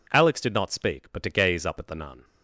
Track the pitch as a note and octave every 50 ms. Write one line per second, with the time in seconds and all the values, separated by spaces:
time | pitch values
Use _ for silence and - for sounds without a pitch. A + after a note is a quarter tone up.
0 | _ _ - C#3 E3 E3 D3 - - B2 G2+ G#2+ G2 - - - - G#2 D#2 C2
1 | _ _ - - - F#2 - G#2 G2 F#2 F2 E2 D2+ F#2 - - - - D#2+ D#2+
2 | D#2 C#2+ B1 B1 A#1+ _ _ _